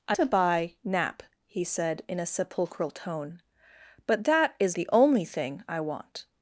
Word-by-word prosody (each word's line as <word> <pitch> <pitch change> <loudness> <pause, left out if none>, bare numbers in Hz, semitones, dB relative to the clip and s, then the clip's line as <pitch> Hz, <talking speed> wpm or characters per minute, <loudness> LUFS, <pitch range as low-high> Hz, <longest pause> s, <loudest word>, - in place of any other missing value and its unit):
"I - - +1
to 335 - +3
buy 175 - +2
Nap," 190 -4 -1 0.2
he 185 -4 -5
said 170 -2 -2
in 180 -1 -5
a 170 - -2
sepulchral 175 -2 -3
tone, 160 +2 -9 0.6
"but 215 -1 +2
that 315 -1 +4
is 190 -3 +2
the 170 0 -4
only 245 -2 +7
thing 145 -4 -6
I 165 - -3
want. 150 -3 -7
175 Hz, 170 wpm, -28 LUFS, 165-200 Hz, 0.6 s, only